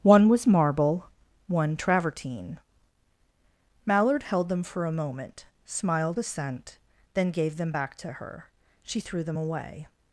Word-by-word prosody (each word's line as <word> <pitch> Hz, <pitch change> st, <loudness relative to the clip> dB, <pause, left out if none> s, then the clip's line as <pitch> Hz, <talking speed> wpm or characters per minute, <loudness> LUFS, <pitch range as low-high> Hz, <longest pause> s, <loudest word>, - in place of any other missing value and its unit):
One 205 Hz, +1 st, +10 dB
was 240 Hz, +1 st, +4 dB
marble, 155 Hz, -, +4 dB, 0.4 s
one 155 Hz, -4 st, 0 dB
travertine. 150 Hz, -, -2 dB, 1.3 s
Mallard 220 Hz, +8 st, +3 dB
held 180 Hz, -3 st, -1 dB
them 180 Hz, -1 st, -1 dB
for 175 Hz, -1 st, -5 dB
a 165 Hz, -, -2 dB
moment, 145 Hz, -5 st, -7 dB, 0.2 s
smiled 165 Hz, +4 st, -1 dB
assent; 150 Hz, -, -6 dB, 0.4 s
then 185 Hz, -2 st, +1 dB
gave 160 Hz, -2 st, -2 dB
them 165 Hz, -2 st, -3 dB
back 135 Hz, -3 st, -4 dB
to -, -, -10 dB
her. -, -, -13 dB, 0.4 s
She 225 Hz, -, -4 dB
threw 175 Hz, -4 st, -5 dB
them 160 Hz, -1 st, -5 dB
away. 155 Hz, -1 st, -6 dB
165 Hz, 135 wpm, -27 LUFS, 155-190 Hz, 1.3 s, One